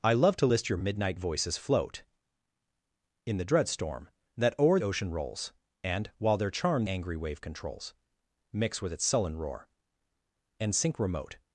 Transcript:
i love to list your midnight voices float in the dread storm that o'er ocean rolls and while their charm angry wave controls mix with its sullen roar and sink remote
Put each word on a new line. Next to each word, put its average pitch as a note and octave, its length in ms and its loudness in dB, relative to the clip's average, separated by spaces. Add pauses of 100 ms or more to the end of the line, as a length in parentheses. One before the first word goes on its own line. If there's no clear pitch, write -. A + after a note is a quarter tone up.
i A2+ 100 6
love D#3+ 240 6
to C#3+ 100 4
list A#2+ 240 4
your F#2 100 0
midnight F#2+ 400 -2
voices E2+ 380 -2
float - 480 -2 (1200)
in A2 100 -2
the F#2 80 -2
dread C#3+ 240 2
storm C#2+ 400 -6 (280)
that A#2 200 2
o'er E3 260 6
ocean G2 300 -2
rolls C#2+ 420 -6 (280)
and F#2 360 -2
while G#2+ 180 4
their G2 140 0
charm D3 360 0
angry F2+ 300 -2
wave D#2 260 -6
controls - 500 -10 (640)
mix G#2+ 260 -2
with F#2 100 -4
its - 140 -6
sullen F#2 320 0
roar D2 320 -8 (920)
and G#2 160 -2
sink - 240 -2
remote F2+ 380 -2 (180)